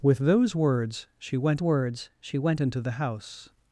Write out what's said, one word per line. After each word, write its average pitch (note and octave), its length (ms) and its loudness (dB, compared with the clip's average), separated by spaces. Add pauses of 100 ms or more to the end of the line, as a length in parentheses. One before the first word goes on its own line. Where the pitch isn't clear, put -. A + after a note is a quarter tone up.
With C#3 180 4
those F#3+ 360 4
words B2+ 520 0 (120)
she - 180 -6
went D3 240 0
words C3+ 480 -2 (120)
she - 160 -6
went D3+ 220 0
into C3 220 0
the A#2+ 100 -4
house. A#2 580 -8 (220)